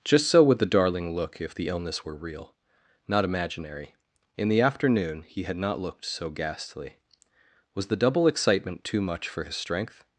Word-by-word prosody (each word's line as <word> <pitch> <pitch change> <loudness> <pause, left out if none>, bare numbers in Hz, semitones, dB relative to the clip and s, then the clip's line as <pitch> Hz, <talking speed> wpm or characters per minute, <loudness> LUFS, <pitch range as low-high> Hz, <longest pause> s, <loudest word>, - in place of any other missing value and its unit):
Just 150 +1 +5
so 165 0 +10
would 130 -5 +5
the 110 - +3
darling 90 -4 +2
look 85 - -5
if - - -7
the - - -5
illness 85 -2 -5
were 80 -1 -9
real, 80 0 -12 0.5
not 100 -1 +2
imaginary. 80 -5 -6 0.4
In 105 - -1
the 110 +2 +4
afternoon 120 - +1
he 95 - -7
had 90 0 -6
not 100 +1 -3
looked 90 - -9
so 80 -1 -5
ghastly. 80 0 -8 0.8
Was 100 0 -4
the 110 - 0
double 130 +9 +3
excitement 95 - +2
too 105 -2 -2
much 85 -3 -4
for - - -7
his - - -8
strength? - - -5
95 Hz, 185 wpm, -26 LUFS, 85-110 Hz, 0.8 s, so